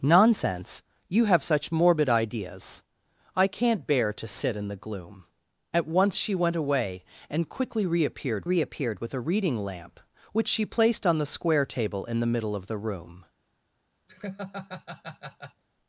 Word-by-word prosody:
'Nonsense; 170 - +4 0.3
you 230 +6 +4
have 180 -5 +5
such 150 0 0
morbid 165 -3 +4
ideas. 115 -4 -2 0.5
I 190 +1 +5
can't 215 - 0
bear 125 -8 +2
to 110 - -8
sit 105 +2 -3
in 105 -1 -5
the 100 - -5
gloom.' 100 -2 -10 0.5
At 170 -1 +2
once 190 +4 +3
she 210 - 0
went 175 -2 +1
away, 130 - -1 0.3
and 160 +2 -1
quickly 225 - -2
reappeared 150 - -1
reappeared 150 - -1
with 115 - -6
a 130 - -3
reading 170 - 0
lamp, 95 -4 -8 0.3
which 225 +1 +1
she 215 - +2
placed 225 0 +2
on 170 -3 +4
the 150 - 0
square 155 -1 +2
table 105 -7 -3
in 115 0 -2
the 120 - 0
middle 115 -3 -1
of 100 -1 -6
the 110 - -4
room. 90 -4 -7
140 Hz, 150 wpm, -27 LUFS, 105-175 Hz, 0.5 s, have